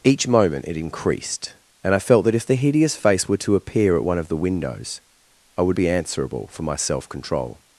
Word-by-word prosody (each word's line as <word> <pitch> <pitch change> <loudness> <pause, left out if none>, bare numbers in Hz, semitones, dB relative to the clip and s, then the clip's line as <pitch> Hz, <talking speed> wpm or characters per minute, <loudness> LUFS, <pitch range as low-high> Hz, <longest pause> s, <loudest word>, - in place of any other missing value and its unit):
Each 130 0 +4
moment 95 - +3
it 85 - -6
increased, 80 -1 -4 0.3
and 95 - +2
I 100 - +4
felt 95 - +5
that 115 - +4
if 115 -1 0
the 130 - +3
hideous 145 +3 +3
face 95 -3 +2
were 100 - +2
to 100 - +1
appear 100 -1 +2
at 85 - 0
one 90 -1 -1
of 80 -2 -5
the 80 - -3
windows 85 -6 -4 0.6
I - - +2
would 90 +1 +1
be 90 -1 +1
answerable 85 -2 -3
for - - -11
my 75 -2 -3
self - - -2
control. - - -6
95 Hz, 215 wpm, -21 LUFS, 80-110 Hz, 0.6 s, felt